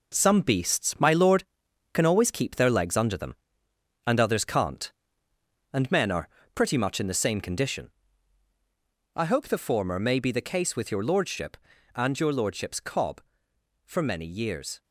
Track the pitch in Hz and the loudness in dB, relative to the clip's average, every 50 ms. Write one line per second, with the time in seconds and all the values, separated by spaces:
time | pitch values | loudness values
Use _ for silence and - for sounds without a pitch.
0 | _ _ - - - 196 208 202 - - 110 87 85 - - - - - - - | _ _ -4 2 4 4 4 4 4 4 0 2 2 -2 -4 -2 -4 -6 -2 2
1 | 139 151 160 170 180 185 190 190 - _ _ _ _ _ _ _ _ _ _ - | 4 4 6 6 6 6 6 4 2 _ _ _ _ _ _ _ _ _ _ 2
2 | 160 160 180 208 240 - - - 123 - - - 127 127 120 101 87 90 - 110 | 4 4 4 4 2 2 0 -4 -6 -4 0 2 2 4 4 2 0 0 0 0
3 | 113 113 98 - 76 65 58 _ _ _ _ _ _ _ _ _ _ _ _ _ | 0 0 -2 -4 -8 -10 -12 _ _ _ _ _ _ _ _ _ _ _ _ _
4 | _ 120 117 113 117 104 113 104 - - - 147 110 76 65 - - - _ _ | _ 0 2 2 4 2 2 0 -2 0 0 0 0 0 -4 -10 -14 -14 _ _
5 | _ _ _ _ _ _ _ _ _ _ _ _ _ _ - 135 131 - 190 160 | _ _ _ _ _ _ _ _ _ _ _ _ _ _ -2 -2 0 2 2 0
6 | 117 101 90 85 - _ _ _ _ _ _ - 240 - 160 127 104 95 - - | 2 2 0 -2 -4 _ _ _ _ _ _ -2 0 0 2 0 0 -2 -2 -4
7 | 113 95 90 - - 127 110 101 - 95 90 87 135 135 - - 64 - _ _ | -4 -2 -2 -2 0 0 -2 -2 -4 -6 -2 -2 -2 -2 -4 -10 -12 -16 _ _
8 | _ _ _ _ _ _ _ _ _ _ _ _ _ _ _ _ _ _ _ _ | _ _ _ _ _ _ _ _ _ _ _ _ _ _ _ _ _ _ _ _
9 | _ _ _ 160 165 160 233 285 - - 226 185 - - 127 107 98 90 90 92 | _ _ _ -4 0 0 0 0 0 -2 -4 -4 0 0 0 0 0 0 -2 -2
10 | 104 120 127 135 120 131 110 120 - - - 185 180 - - 123 113 - 110 98 | 0 0 0 2 0 0 -2 -2 -4 -2 -4 -2 -2 -2 -4 -6 -6 -4 -4 -2
11 | 104 135 175 202 180 - - - 76 76 - - _ _ - _ _ _ _ 120 | -2 0 0 0 -2 -2 -6 -10 -10 -12 -12 -20 _ _ -20 _ _ _ _ -2
12 | 123 131 139 - 160 151 143 131 110 101 87 - - - - - _ - - 180 | -2 -2 0 0 0 0 0 0 -2 -2 -2 -4 -10 -8 -8 -10 _ -4 -2 -2
13 | 123 76 - - _ _ _ _ _ _ _ _ _ _ _ _ _ _ - 185 | -2 -2 -4 -10 _ _ _ _ _ _ _ _ _ _ _ _ _ _ -4 -2
14 | 160 120 95 80 82 82 87 104 117 110 90 71 65 - - - _ _ | -2 -2 -4 -4 -6 -8 -6 -6 -4 -4 -4 -6 -8 -12 -14 -14 _ _